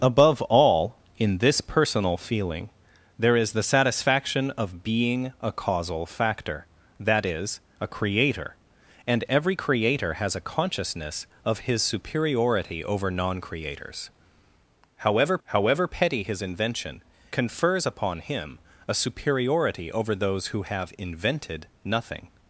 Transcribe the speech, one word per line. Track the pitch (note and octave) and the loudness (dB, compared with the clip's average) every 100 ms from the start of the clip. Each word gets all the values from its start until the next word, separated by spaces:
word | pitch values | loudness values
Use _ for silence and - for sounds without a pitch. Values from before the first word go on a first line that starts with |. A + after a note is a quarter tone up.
Above | C3 A#2+ D3+ C3 | 6 8 6 6
all, | - A#2 C#3+ E2 F#2 - - - | 4 8 8 6 0 -6 -20 0
in | G#2+ F#2 | 0 4
this | A#2+ D3 | 4 2
personal | - - D3+ A2 F#2+ F2 | 0 0 2 2 0 -2
feeling, | - A2 F#2 D#2+ G2 _ _ - _ - | -2 -2 -2 -4 -8 _ _ -20 _ 0
there | A2+ | 4
is | A#2 A2 | 4 2
the | A2 | 0
satisfaction | - C3+ C3 - - C3+ - C3+ C3+ | 2 4 4 2 2 2 0 -2 -2
of | B2+ G2+ F2+ | -4 -6 -4
being | G#2+ A2+ A#2+ B2 B2+ - | -2 0 2 0 -4 -6
a | A2+ | -6
causal | - - F2+ E2+ E2 E2 | -4 -2 -2 -2 -6 -6
factor, | - A2+ G#2 - D2+ - - _ _ | -2 -2 0 -6 -8 -10 -20 _ _
that | G2+ G#2+ | 2 2
is, | G2 D#2+ G2+ - _ _ | 2 -4 -6 -10 _ _
a | G#2+ | -8
creator, | - G#2 G2+ C#3 G2 C#2+ - _ _ _ - | -4 0 2 2 0 -8 -14 _ _ _ -10
and | - A#2+ - | 0 0 2
every | C#3 E3 | 0 2
creator | F#3+ - B2+ A2 C#3+ F2 | -2 0 2 2 0 -2
has | D#2+ G2+ | -2 -4
a | F#2 | -4
consciousness | - - F3+ - F2+ E2 D2+ - - _ | -4 -2 -2 -4 -6 -6 -8 -10 -14 _
of | A2 A2+ | -4 -2
his | - A2+ | -2 -2
superiority | - G2+ - D#3 D#3 B2+ A#2+ G#2+ E2 E2 | -2 -4 -4 -4 0 0 2 0 -2 -8
over | D#2+ G2+ F#2+ | -4 -2 0
non | F2+ F#2 F2+ | 0 -2 -2
creators. | - E2+ D#2 C#2+ - - - _ _ _ _ _ _ _ _ _ | -6 -10 -8 -10 -12 -14 -16 _ _ _ _ _ _ _ _ _
However | G#2+ G#2 D3 F#3 - | 2 4 2 0 0
however | G#2+ G#2 D3 | 2 2 2
petty | F3+ - F3 C3 | 0 0 0 0
his | G2 F#2+ | -4 -6
invention, | F#2+ F2+ A2+ A#2 E2 C2 _ _ _ | -6 -2 -2 -2 -10 -14 _ _ _
confers | - A#2+ - E3+ F#3 - | -2 -2 0 2 2 -2
upon | - G2+ E2 | -2 -4 -4
him | - C3+ D2 - - - - | -6 -8 -8 -14 -20 -14 -4
a | G#2+ | -2
superiority | B2 - D3 C3+ B2 D#3+ C3+ F#2+ E2 | -2 -2 -2 0 2 2 0 -4 -6
over | A2+ A2 G2 | -4 -2 0
those | G2+ G2 - | 0 0 -2
who | G#2+ | -6
have | F#2+ G2+ F2 - | -4 -4 -6 -8
invented | F2+ E2 G#2+ D3+ - D#2+ - _ | -10 -4 -4 -4 -6 -10 -12 _
nothing. | F#2+ A2+ - D#2 - _ | -4 -4 -4 -14 -14 _